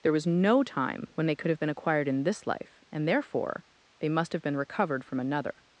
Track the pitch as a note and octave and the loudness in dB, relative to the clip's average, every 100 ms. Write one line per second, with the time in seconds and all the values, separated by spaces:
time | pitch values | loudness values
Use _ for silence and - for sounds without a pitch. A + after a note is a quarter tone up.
0 | D#3+ D#3 E3+ F3 G3 B3+ C4 - C3 - | 2 2 2 4 6 4 2 -2 -2 -4
1 | - - D#3+ D3+ E3 D#3+ D3+ D3 - D3+ | -8 -2 -2 0 -2 0 -2 -2 0 0
2 | C#3+ C3+ D3 G#3+ - - - - _ D#3 | 2 0 0 -2 -4 -6 -8 -16 _ -4
3 | D3+ B3+ - B2+ - - _ _ _ _ | 0 0 0 -4 -2 -6 _ _ _ _
4 | D#3 D#3+ E3 E3+ D3+ C#3+ C#3 - F#3 C3+ | -2 0 0 -2 -2 -2 -4 -2 0 -2
5 | - C3 C3 D3 C3+ - _ _ | -4 -4 -2 -2 -4 -10 _ _